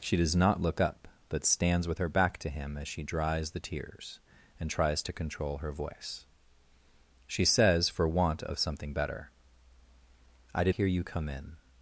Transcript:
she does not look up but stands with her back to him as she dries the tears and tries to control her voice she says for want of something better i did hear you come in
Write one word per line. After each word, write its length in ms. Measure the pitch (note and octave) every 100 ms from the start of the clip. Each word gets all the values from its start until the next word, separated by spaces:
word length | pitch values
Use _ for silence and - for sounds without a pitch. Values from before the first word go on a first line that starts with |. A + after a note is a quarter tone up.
she 160 | - F2
does 180 | E2+
not 240 | F2 F#2 E2
look 220 | E2 -
up 260 | E2+ - - _ _
but 160 | D2+
stands 420 | - - F2+ F2 E2+
with 120 | D#2+
her 100 | F2
back 280 | F#2+ F2+ -
to 100 | -
him 260 | D2 C#2+
as 120 | D2 C#2+
she 160 | -
dries 480 | D2 E2 D#2 D#2+ D#2
the 80 | -
tears 600 | - D#2 - - - - _ - - -
and 100 | D#2+
tries 320 | - D#2 D2+
to 100 | -
control 460 | - D#2+ - D2 C#2+
her 120 | D2+
voice 540 | C#2+ D2 - - - - _ _ _ _ _ _ _ _ _ -
she 180 | -
says 420 | F2+ - G#2+ E2+ E2+
for 200 | - E2
want 360 | E2 E2+ D#2
of 160 | - -
something 340 | - D2+ D2
better 380 | C#2+ D2 - - _ - - - - - - _ - - _ -
i 120 | -
did 100 | F2
hear 140 | F#2 G2
you 180 | F2+
come 240 | F2 E2+ D2+
in 280 | C2+ C#2+ D#2 _ _